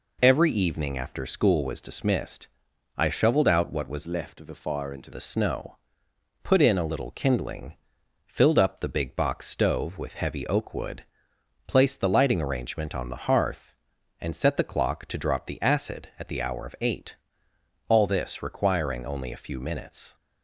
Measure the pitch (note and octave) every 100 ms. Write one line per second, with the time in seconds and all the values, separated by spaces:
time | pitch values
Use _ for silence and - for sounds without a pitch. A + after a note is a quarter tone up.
0 | _ _ B2+ C3 E3 G#2+ F2+ D2+ D2 C2+
1 | C2 - C2+ - G2+ E2 C2+ A#1 - -
2 | G#2 F2+ - - - _ _ _ _ -
3 | - - A2+ C3+ A#2+ E2+ E2 D2+ C2+ C#2+
4 | D#2+ F2 D#2 - D#2 D2+ D#2+ D2 C#2+ C#2
5 | - C2 - A2+ G2+ B1 - - _ _
6 | _ _ _ _ - F#3+ C3+ F#2+ D#2+ D2
7 | A#1+ - C3+ A#2+ B1 G#1 C2 - _ _
8 | _ _ _ - C#3 C#3 F#2+ - C#2+ D2
9 | C2 - D2 - - - G2+ C2 D2+ F#2+
10 | C2+ - D#2 C#2+ - G2+ - C2+ G#1+ G#1
11 | - _ _ _ _ _ - C3 C3+ -
12 | F#2+ G#2+ C3+ F#2+ C#2+ B1+ B1 - D#2 C2
13 | B1 A#1+ - C3 B1 - - _ _ _
14 | _ _ E2+ - C#3+ C#3+ - - B1+ D2
15 | - D#2+ D#2 C2+ - - A#2 C#3+ - -
16 | - - - C#2 B1 A#1+ A#1 - A#2+ F2+
17 | - - _ _ _ _ _ _ _ A2+
18 | G2+ G2 B1+ - C#2+ - G2+ F#2 D2 B1
19 | B1 C#2 C2 A#1 - C2 C2+ E2 - -
20 | - - _ _